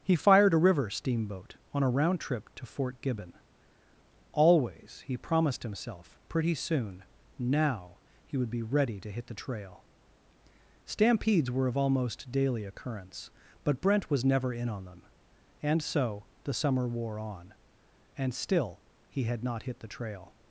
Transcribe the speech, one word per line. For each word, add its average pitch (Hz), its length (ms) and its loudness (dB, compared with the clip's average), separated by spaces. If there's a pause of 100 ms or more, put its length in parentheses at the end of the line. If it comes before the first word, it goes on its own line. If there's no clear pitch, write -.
He 185 120 4
fired 196 380 6
a 160 100 6
river 156 260 4
steamboat 104 680 -4 (160)
on 143 100 2
a 131 60 4
round 151 300 2
trip - 360 -6
to - 100 -10
Fort 127 360 -6
Gibbon. 104 320 -4 (960)
Always 151 760 2
he 127 120 -4
promised 160 460 0
himself 101 640 -10
pretty 165 280 0
soon, 107 480 -4 (340)
now, 123 600 -2 (280)
he - 120 -4
would 123 120 0
be 117 140 -2
ready 120 360 0
to 104 120 -10
hit 113 160 -8
the - 60 -10
trail. 101 500 -10 (1000)
Stampedes 208 680 2
were 131 160 0
of 123 80 -2
almost 135 560 0
daily 131 320 0
occurrence, 98 640 -10 (340)
but 143 180 0
Brent 196 280 2
was 127 160 0
never 131 280 2
in 120 160 -4
on 98 160 -6
them 92 180 -18 (600)
and 156 200 2
so 113 420 -2 (180)
the 139 120 -4
summer 127 320 0
wore 117 320 -4
on 98 340 -10 (640)
and 131 160 -2
still 127 480 0 (280)
he 135 140 -4
had 113 200 -2
not 117 200 -4
hit 123 180 -6
the 110 60 -14
trail. 104 460 -10 (180)